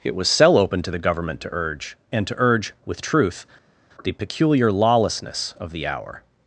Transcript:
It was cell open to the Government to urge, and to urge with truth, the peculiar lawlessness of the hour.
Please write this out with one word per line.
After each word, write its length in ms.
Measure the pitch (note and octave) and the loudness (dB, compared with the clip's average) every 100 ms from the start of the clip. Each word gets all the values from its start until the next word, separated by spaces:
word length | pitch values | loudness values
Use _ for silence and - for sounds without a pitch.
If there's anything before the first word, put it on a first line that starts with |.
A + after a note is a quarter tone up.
It 120 | - | -6
was 120 | F2+ F2+ | -4 -2
cell 300 | - D#3+ C#3 | 4 6 6
open 240 | F#2+ F#2 | 4 0
to 80 | F2 | -2
the 80 | E2+ | -2
Government 420 | F2 E2 E2 C#2+ | -2 -2 -4 -6
to 80 | - | -8
urge, 440 | F2 D#2+ D2+ - - _ | -6 -6 -8 -14 -18 _
and 160 | A2+ F#2+ | -4 -4
to 80 | A#2+ | 0
urge 360 | B2 A2+ G#2 _ - | 2 2 -2 _ -10
with 160 | - | -8
truth, 460 | - D#3 G2 - - - _ _ _ - | 0 2 2 -2 -20 -20 _ _ _ -8
the 80 | F#2+ | -8
peculiar 600 | - G2+ - D#3+ C#3+ A2+ | -6 -10 0 2 4 4
lawlessness 840 | G2 A2 A#2+ G2+ - - - - - | 4 4 4 2 -2 -10 -10 -10 -10
of 120 | F2 | -10
the 160 | D#2+ C#2+ | -6 -6
hour. 340 | C2+ - - _ _ | -8 -10 -16 _ _